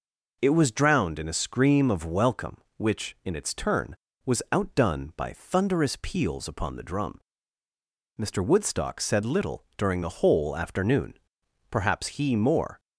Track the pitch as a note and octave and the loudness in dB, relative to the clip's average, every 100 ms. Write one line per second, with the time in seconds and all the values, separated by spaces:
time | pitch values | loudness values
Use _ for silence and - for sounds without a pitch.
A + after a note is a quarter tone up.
0 | _ _ _ _ C3+ E3 C#3+ - D3 D3 | _ _ _ _ 4 4 2 4 4 4
1 | F2+ D#2 D#2 D#2+ - B2 C#3 C#3+ C3+ F#2 | 2 -2 -6 -6 -6 2 4 6 4 0
2 | E2 F2+ B2 - C#2 - _ _ G#2+ G2+ | -2 2 2 0 -10 -12 _ _ -2 -2
3 | - - - D#2 - - G#3+ D3+ C2 - | -6 -10 -8 -6 -8 -6 -2 -2 -4 -14
4 | _ _ - B2 - A#2 - - A2+ C#2+ | _ _ -2 -2 0 -2 0 2 2 0
5 | C#2 - B1 - - F#3 G3 F3 C#3 - | -6 -8 -8 -8 -2 0 2 2 0 -2
6 | - F#3 G#2+ C#2 - D2 D#2 B1+ B1+ F#2 | -6 -2 -2 -2 -8 -6 -6 -6 -6 -4
7 | E2+ - _ _ _ _ _ _ _ _ | -4 -8 _ _ _ _ _ _ _ _
8 | _ - G#2+ - F#2+ G3+ - - C2+ - | _ -8 -6 -4 2 2 2 -4 -4 -6
9 | - G#2+ A2 F3 G#2 B1+ _ - G2+ F2+ | -2 0 0 -2 -4 -8 _ -4 0 0
10 | E2+ - F#3+ F#2+ D2 C#2+ E2+ - F#2+ C3 | -4 0 4 4 2 -4 -4 -2 2 2
11 | A1+ - _ _ _ _ _ - G2 F2+ | 0 -12 _ _ _ _ _ -2 0 -2
12 | - - C#3+ A2+ A#2 D#3 C2+ - _ | -6 -4 0 2 2 2 -2 -10 _